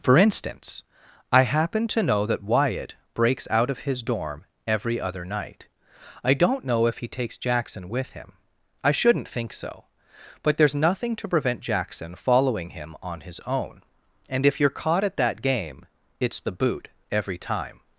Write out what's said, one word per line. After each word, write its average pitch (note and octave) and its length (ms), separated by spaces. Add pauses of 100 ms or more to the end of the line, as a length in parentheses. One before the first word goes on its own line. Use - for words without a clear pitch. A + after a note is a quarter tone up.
For C3 160
instance, - 640 (500)
I B2+ 120
happen D#3+ 460
to - 120
know G#2+ 240
that G#2 180
Wyatt G#2+ 520 (180)
breaks A#2 380
out A#2 180
of C3 120
his C3 200
dorm. F2+ 460 (200)
every A2 340
other F2+ 260
night. G2 400 (580)
I C3+ 100
don't G3 300
know A#2 220
if A#2 120
he A#2+ 100
takes - 300
Jackson A#2 520
with B2+ 220
him. - 220 (500)
I D3 80
shouldn't F#3 360
think A#2 240
so. - 340 (580)
But D3+ 140
there's D3 180
nothing F#3+ 400
to G#3 120
prevent B2+ 320
Jackson F2+ 540
following B2 560
him D#2+ 320
on E2+ 200
his E2+ 260
own. B2+ 340 (460)
And C3+ 180
if C#3 140
you're C#3+ 100
caught F3 340
at G3 140
that A#2 240
game, F#2 460 (320)
it's B2 200
the G#2 120
boot A2 360 (220)
every G2+ 280
time." D#2 440 (160)